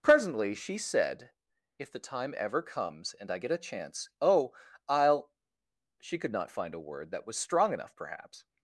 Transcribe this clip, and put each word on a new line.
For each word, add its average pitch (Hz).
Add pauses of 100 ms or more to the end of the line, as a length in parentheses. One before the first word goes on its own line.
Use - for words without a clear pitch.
Presently 147
she 190
said: 117 (460)
"If 139
the 123
time 131
ever 107
comes, 82
and 101
I 92
get 123
a 170
chance, - (100)
Oh, 156 (340)
I'll" 143 (680)
She -
could -
not 98
find 85
a 73
word 76
that -
was 113
strong 180
enough, 82
perhaps. - (180)